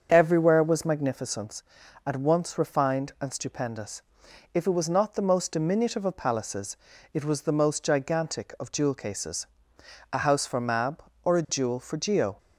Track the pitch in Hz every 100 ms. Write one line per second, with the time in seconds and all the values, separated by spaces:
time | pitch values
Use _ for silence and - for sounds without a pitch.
0 | - 170 160 170 165 160 160 160 160 151
1 | 139 123 127 - 104 - _ - - -
2 | - 131 139 170 170 - 151 151 135 135
3 | 139 - 135 - 131 - 123 110 104 -
4 | _ _ - - _ 175 190 175 160 180
5 | 214 - 196 185 - 170 160 208 233 226
6 | 196 - 131 113 - 101 98 - _ -
7 | - 147 147 147 - 151 151 147 - 143
8 | 135 165 160 - - - 127 - 143 131
9 | 104 98 78 - - _ _ _ - -
10 | - 131 139 143 - 127 120 117 123 160
11 | - _ 180 175 156 - 127 123 - 160
12 | 208 202 104 98 _